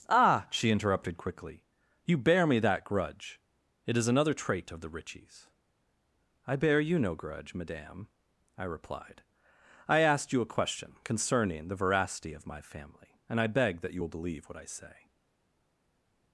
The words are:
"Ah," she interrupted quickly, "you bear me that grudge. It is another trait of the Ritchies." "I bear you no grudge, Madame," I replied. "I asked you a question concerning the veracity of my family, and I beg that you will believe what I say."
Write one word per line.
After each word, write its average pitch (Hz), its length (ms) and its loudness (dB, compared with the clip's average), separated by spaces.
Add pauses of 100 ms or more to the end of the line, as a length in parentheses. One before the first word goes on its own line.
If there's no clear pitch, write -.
"Ah," 202 400 6
she - 220 2
interrupted 98 460 2
quickly, - 500 -10 (380)
"you 170 120 2
bear 165 300 4
me 131 100 6
that 104 280 2
grudge. 85 540 -4 (460)
It 120 100 -2
is 117 120 2
another 139 260 4
trait - 380 -4
of 82 100 -12
the 80 80 -10
Ritchies." - 640 -16 (960)
"I 131 80 0
bear 151 260 4
you 160 160 2
no 101 160 2
grudge, 76 400 -10
Madame," 80 540 -10 (500)
I 95 60 -8
replied. - 600 -10 (640)
"I 151 120 4
asked 151 340 2
you 127 80 2
a 110 140 -4
question - 480 -4
concerning 104 640 0
the 98 80 -4
veracity 92 580 0
of 78 140 -14
my 76 140 -12
family, - 680 -18
and 113 100 -2
I 113 60 2
beg 110 360 0
that - 120 -6
you 90 80 -4
will 85 80 -2
believe 82 420 -6
what - 100 -12
I 71 80 -16
say." - 440 -16 (1200)